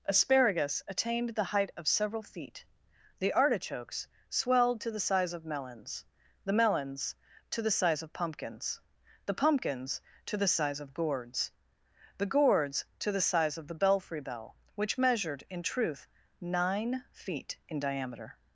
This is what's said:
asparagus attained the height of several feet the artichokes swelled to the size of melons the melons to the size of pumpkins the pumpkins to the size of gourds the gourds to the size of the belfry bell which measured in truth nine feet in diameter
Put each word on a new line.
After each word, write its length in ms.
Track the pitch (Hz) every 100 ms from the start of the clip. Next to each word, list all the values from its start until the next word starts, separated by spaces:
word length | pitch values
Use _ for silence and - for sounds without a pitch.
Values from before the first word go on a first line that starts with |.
asparagus 760 | - 196 - 262 240 170 143 - -
attained 480 | 190 233 233 240
the 180 | 220 185
height 180 | 208 196 -
of 100 | 165
several 360 | - 214 220
feet 420 | 208 180 143 - - _ _ _ - _
the 120 | 185
artichokes 760 | 214 277 208 - 135 120 - - _ _
swelled 500 | - 247 254 240 233
to 80 | 233
the 100 | 214
size 320 | - 190 180
of 140 | 170
melons 580 | 160 147 127 120 - - - _ _ _
the 100 | 196
melons 600 | 208 226 170 139 139 - - _ - _
to 100 | -
the 80 | 214
size 320 | - 180 156
of 100 | 160
pumpkins 720 | - 170 151 117 113 - - _ _ _ - -
the 80 |
pumpkins 680 | 196 294 294 156 127 131 - _ -
to 120 | - 202
the 100 | 196
size 320 | - 147 143
of 160 | 139
gourds 560 | 151 160 135 120 127 - _ _ _ _ _ - -
the 80 |
gourds 580 | 196 277 285 190 143 - - _
to 140 | 208
the 100 | 196
size 380 | - 170 156 160
of 80 | 151
the 100 | 160
belfry 440 | 190 196 - 160
bell 360 | 135 120 113 - _
which 240 | - 208 -
measured 460 | 254 233 170 143 -
in 100 | 180
truth 460 | 170 - 202 143 - _ _ _
nine 680 | 175 175 180 196 233 254 -
feet 480 | - - 151 - - _
in 100 | 151
diameter 600 | 139 139 131 120 113 - _